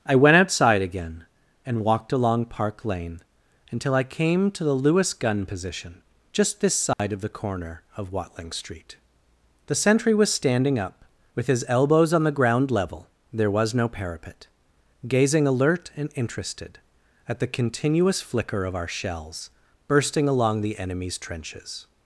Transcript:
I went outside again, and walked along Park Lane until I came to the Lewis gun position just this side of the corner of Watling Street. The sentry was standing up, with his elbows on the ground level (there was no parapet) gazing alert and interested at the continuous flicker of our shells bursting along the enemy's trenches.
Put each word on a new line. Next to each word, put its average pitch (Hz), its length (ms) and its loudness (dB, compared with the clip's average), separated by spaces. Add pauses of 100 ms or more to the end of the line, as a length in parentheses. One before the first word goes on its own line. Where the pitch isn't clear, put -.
I 143 120 2
went 147 200 8
outside 135 460 4
again, 85 440 -6 (380)
and 117 220 -4
walked 113 260 0
along 117 340 2
Park 107 380 -6
Lane 87 380 -6 (500)
until 131 220 -2
I 131 100 2
came 165 480 0
to 185 120 -8
the 147 100 2
Lewis 151 400 2
gun 104 320 -2
position 87 560 -10 (300)
just - 280 0
this 196 160 0
side 104 380 -2
of 98 80 -6
the 104 80 -6
corner 87 540 -8 (120)
of 98 160 -8
Watling 85 400 -8
Street. - 460 -14 (680)
The 147 80 -2
sentry 220 400 4
was 208 180 2
standing 131 460 2
up, - 260 -8 (300)
with 123 120 -4
his 120 200 0
elbows 147 460 4
on 160 100 2
the 156 80 2
ground 131 400 2
level 95 400 -4 (200)
(there 107 200 0
was 110 240 0
no 117 120 2
parapet) 87 600 -10 (600)
gazing 135 380 2
alert 139 500 0
and 147 200 -8
interested - 640 -8 (480)
at 120 120 -6
the 123 80 -2
continuous 151 760 0
flicker 104 440 -4
of 92 100 -6
our 87 120 -6
shells 82 640 -10 (360)
bursting 143 400 2
along 113 340 2
the 104 180 -4
enemy's 90 400 -6
trenches. - 680 -14 (200)